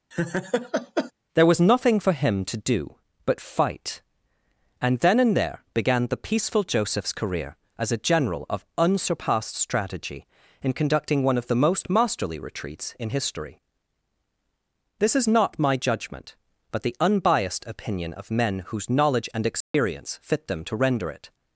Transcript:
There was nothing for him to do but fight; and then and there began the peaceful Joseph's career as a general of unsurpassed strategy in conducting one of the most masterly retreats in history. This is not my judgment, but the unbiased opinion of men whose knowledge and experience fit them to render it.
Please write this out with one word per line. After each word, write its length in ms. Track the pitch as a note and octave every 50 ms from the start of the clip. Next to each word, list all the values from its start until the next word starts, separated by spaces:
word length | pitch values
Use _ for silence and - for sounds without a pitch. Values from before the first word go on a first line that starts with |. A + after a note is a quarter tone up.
| _ _ - - E3 E3 - F#3 F#3 - - B3 B3 - - - - - _ - - - _ _ _ _ _
There 120 | E3 E3
was 140 | E3 E3+ D#3+
nothing 400 | E3+ F#3+ A#3+ B3+ - B3+ A3 G#3
for 120 | - F#3+
him 320 | E3 C3+ D3 B2 G2+ G2 F#2+
to 100 | - -
do 400 | A2 - - B2 F2+ C#2+ - - _ _ _ _ _ _
but 140 | - - -
fight; 640 | - - - - D3+ A#2 C#2+ - _ - - - _ _ _ _ _ _ _ _ _ _ _ _ _ _ _ _
and 180 | - B2 B2+ B2
then 220 | - F3 G#3 B3
and 160 | B3+ A#3 G3
there 260 | B2 F2+ D2+ - - _ _ _
began 340 | A#2 G2+ C3 B2+ B2 B2 A#2+
the 80 | B2+
peaceful 480 | - - - G#3+ A3 - - - G#3+ G3
Joseph's 480 | - - A2+ G#2 - - G#2 - -
career 440 | - - A#2 G2 F#2 E2 C#2+ C#2 - _ _ _ _ -
as 140 | A#2 G#2+
a 120 | A#2 G#2+ -
general 420 | - E3 E3 C#3 G2+ E2+ C#2+ C#2 -
of 160 | G2+ G2 _ _ _
unsurpassed 760 | - E3 F3 G3 F#3+ - - E3+ - - - B2 A2 - - -
strategy 720 | - - - - A2+ G2 F#2+ F#2+ E2+ - - D2 C#2 - _ _ _ _ _ _ _
in 120 | - C3
conducting 500 | B2+ - D3+ C#3+ D3+ D3+ - - D3+ C#3
one 140 | C3 C3+ B2+
of 100 | B2 A#2+
the 80 | - B2
most 340 | A#2+ C#3 D#3+ F#3+ F#3+ - -
masterly 500 | F#3 G#3+ A#3+ A3 - - G#2 E2 D#2+ D2
retreats 580 | - C#2+ _ - - C#2+ D#2 - - - - -
in 120 | A#2+ A2
history. 520 | A2 C#3 - - - - D#2 - - _ _ _ _ _ _ _ _ _ _ _ _ _ _ _ _ _ _ _ _ _ _ _ _ _ _ _ _ _
This 160 | G3+ A3+ -
is 120 | C#4 A#3+
not 320 | A3 A3 A#3 G3+ - - -
my 180 | D3+ C#3 C3+
judgment, 600 | B2+ - B2+ A2+ G#2+ - - - C2 - - - _ _ _ _ _ _ _
but 120 | - A2 -
the 120 | A#2+ - _
unbiased 680 | D#3 F#3+ G#3+ G3 F3+ F#3 D#3+ B2 G2 F2+ - - -
opinion 460 | - A2 - - - G#2 F#2 E2+ E2 -
of 180 | - G2+ -
men 320 | A2 A#2 A#2+ G#2+ F#2+ F#2+ F#2
whose 220 | - - G#2 - -
knowledge 400 | B2 C#3 D3 D3+ C3 A#2+ - - -
and 120 | A2+ G#2
experience 720 | A2+ - - - _ - D3 B2 F#2+ D2+ C#2 - - - -
fit 260 | _ - D#3 C#3+ _
them 160 | - F#2 D#2+ D#2+
to 140 | - A2+
render 340 | G#2+ C3 C3 B2+ A2 F#2 D#2+
it. 180 | C#2+ - - - _ _ _ _ _